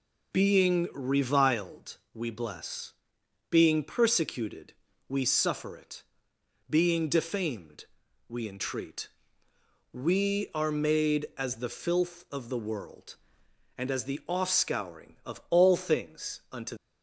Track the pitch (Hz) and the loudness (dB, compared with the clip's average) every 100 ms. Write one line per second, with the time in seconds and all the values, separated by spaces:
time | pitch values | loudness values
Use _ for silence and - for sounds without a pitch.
0 | _ _ _ 190 196 196 185 175 170 143 | _ _ _ 2 4 4 4 2 0 -4
1 | 127 139 123 139 135 117 92 82 - - | 0 2 4 4 4 2 -4 -12 -16 -20
2 | _ 110 117 107 113 85 - - - _ | _ -6 -6 -4 -6 -6 -10 -12 -12 _
3 | _ _ _ _ _ 165 165 156 147 - | _ _ _ _ _ 6 6 4 -2 2
4 | 233 - 151 - 107 82 76 _ _ _ | 2 4 0 -2 -6 -6 -16 _ _ _
5 | _ 135 123 - 180 147 107 85 71 - | _ -2 0 0 0 -2 -8 -12 -14 -18
6 | _ _ _ _ _ _ - 156 175 170 | _ _ _ _ _ _ 0 2 4 2
7 | 160 165 - 202 175 113 78 - - _ | 2 0 0 -2 -2 -4 -12 -20 -20 _
8 | _ _ _ 120 110 98 - 123 85 - | _ _ _ -6 -6 -6 -6 -6 -6 -10
9 | - _ _ _ _ _ _ _ _ 127 | -14 _ _ _ _ _ _ _ _ -2
10 | 143 190 202 202 - 156 151 151 151 156 | 2 2 2 0 -2 -2 0 2 2 4
11 | 156 151 143 - 131 113 117 - - 180 | 4 2 -2 -4 -4 -4 -6 -4 0 2
12 | 175 - - 139 117 123 107 107 85 - | 0 -6 -10 -10 -4 -4 -2 -6 -6 -16
13 | - - _ _ _ _ _ - 127 131 | -18 -20 _ _ _ _ _ -8 -4 -2
14 | 120 139 - 185 180 - - 123 92 80 | -4 -6 -4 -2 0 0 0 -2 -4 -12
15 | 87 - - 117 _ 170 185 180 - 143 | -18 -16 -14 -14 _ 6 6 6 2 0
16 | 85 78 - - _ 123 113 113 _ _ | -2 -12 -12 -12 _ -12 -10 -12 _ _